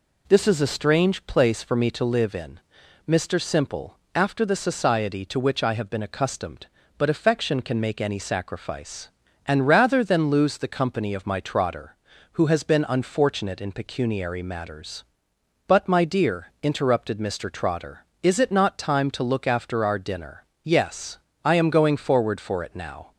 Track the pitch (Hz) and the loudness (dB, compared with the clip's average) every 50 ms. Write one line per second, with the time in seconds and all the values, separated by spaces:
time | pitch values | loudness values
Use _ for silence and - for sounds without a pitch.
0 | _ _ _ _ _ _ 190 202 - 214 190 143 147 131 - - - 147 151 165 | _ _ _ _ _ _ 4 6 6 2 2 2 0 -2 -2 -2 2 2 4 4
1 | 180 190 185 - _ - - 160 131 117 110 - - _ 127 120 120 117 - - | 4 2 0 -2 _ -2 2 2 4 4 2 -2 -4 _ 0 0 0 0 -2 -2
2 | 127 120 120 120 113 104 - 90 80 67 67 - _ _ _ - - _ _ _ | -2 0 0 0 0 0 -2 -8 -10 -12 -18 -20 _ _ _ -20 -20 _ _ _
3 | _ - 160 165 - - - 170 - - - 160 139 - - 76 - - _ _ | _ 0 0 0 2 0 -4 -4 -2 0 0 0 0 0 -4 -10 -10 -12 _ _
4 | _ _ _ 160 190 202 - - 226 190 202 - - 185 160 - - 139 117 110 | _ _ _ 0 0 0 0 -4 -2 -2 -2 -2 -2 -6 -4 0 0 0 2 2
5 | 107 101 98 98 95 _ - 135 123 139 131 - 139 113 110 110 110 98 - 107 | 0 -2 -4 -6 -8 _ -4 0 0 0 0 0 -2 -2 -2 -2 -4 -6 -6 -6
6 | 107 - - - 139 127 - - - 82 69 - - _ _ _ _ _ _ _ | -6 -8 -2 -2 -2 -2 -2 -8 -10 -12 -12 -16 -20 _ _ _ _ _ _ _
7 | 147 139 147 - - 220 233 - - - 156 131 - - 117 113 113 110 107 - | 4 4 4 4 2 2 2 2 -2 -2 -2 -2 -2 -2 -2 0 0 -2 -2 -2
8 | 110 104 101 98 - - 110 92 87 - - 82 - - 78 71 73 - - - | -4 -2 -2 -4 -4 -4 -4 -4 -4 -6 -12 -10 -8 -8 -8 -8 -10 -14 -16 -16
9 | - - _ _ _ _ _ _ _ - 143 139 131 135 156 196 247 247 269 262 | -16 -20 _ _ _ _ _ _ _ 0 2 2 6 6 6 6 6 4 4 0
10 | 226 - 190 165 156 147 143 143 147 143 - - - - - - 139 123 - 120 | 2 2 2 2 2 2 4 2 2 2 0 -4 -8 -8 -2 -2 -2 -2 -2 -4
11 | 107 101 101 95 - 104 98 92 - - - 107 92 87 80 73 - - _ _ | -4 -2 -4 -4 -4 -4 -4 -4 -4 -2 0 0 0 0 -4 -8 -16 -18 _ _
12 | _ _ - - _ _ _ - 165 143 160 151 - - 156 147 151 - 127 131 | _ _ -20 -20 _ _ _ 0 2 2 2 0 2 0 0 0 2 0 -2 -2
13 | 123 - - - 143 143 - - 110 98 92 - 101 101 - - 110 - - - | -2 -4 0 0 0 2 0 -4 -6 -8 -8 -8 -8 -8 -8 -10 -12 -8 -4 -4
14 | 127 113 110 98 90 87 90 90 90 90 90 85 82 80 78 78 82 - - - | -2 -2 -2 -2 -4 -6 -6 -6 -8 -8 -8 -10 -10 -12 -14 -16 -16 -16 -16 -16
15 | _ _ _ _ _ _ _ _ _ _ _ _ _ - 180 202 - - 185 175 | _ _ _ _ _ _ _ _ _ _ _ _ _ 2 2 4 4 2 2 2
16 | 175 151 180 196 175 120 90 87 - - _ _ - 147 147 - 147 127 120 117 | 2 2 2 0 0 0 0 -4 -10 -18 _ _ -2 -2 0 0 2 2 2 2
17 | _ - 113 104 107 104 - - - 95 - - - 95 85 85 - 71 - - | _ -6 -6 -4 -4 -6 -6 -6 -8 -10 -6 -4 -2 -2 -2 -4 -10 -14 -16 -18
18 | _ _ _ _ - 175 185 196 262 - 190 196 190 196 _ - - - 147 139 | _ _ _ _ 0 0 2 2 0 2 4 2 2 2 _ -4 -2 0 0 0
19 | 139 143 - - 131 120 131 131 - 135 123 117 - - 123 113 110 104 104 98 | 0 -2 -2 -2 -2 -2 -2 0 0 0 -2 -2 -2 -4 -2 0 0 0 -2 -2
20 | 92 - 95 87 80 69 - - _ _ _ _ _ 156 165 147 101 85 - - | -4 -6 -8 -8 -8 -14 -16 -20 _ _ _ _ _ 2 2 2 2 0 -6 -14
21 | - - - _ _ _ _ _ _ 147 170 170 165 160 147 160 156 151 147 135 | -14 -14 -16 _ _ _ _ _ _ 2 2 4 2 4 4 4 4 4 2 0
22 | - - 139 127 113 107 104 95 - - 101 90 82 - _ 90 85 76 67 73 | 0 2 2 2 2 0 -4 -6 -4 -6 -4 -4 -4 -8 _ -12 -12 -12 -12 -16
23 | 69 - _ | -18 -20 _